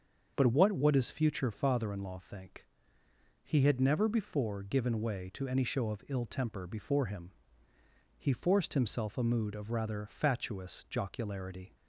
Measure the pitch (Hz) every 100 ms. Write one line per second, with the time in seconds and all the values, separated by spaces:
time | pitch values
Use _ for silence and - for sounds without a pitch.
0 | _ _ _ - 131 123 202 175 147 143
1 | 123 - 156 - 123 - 139 123 107 101
2 | 98 92 - 98 95 - _ _ _ _
3 | _ _ _ _ _ 151 139 127 131 151
4 | 214 220 - 156 113 101 98 135 120 113
5 | 110 98 92 - 131 131 123 139 113 107
6 | - 131 120 - 120 98 90 107 - 143
7 | 110 98 87 _ _ _ _ _ _ _
8 | _ _ - 127 175 202 - - 117 -
9 | 107 - 117 117 107 107 104 117 110 107
10 | 104 - 147 123 - 98 92 - - 120
11 | 98 - 107 98 92 92 92 _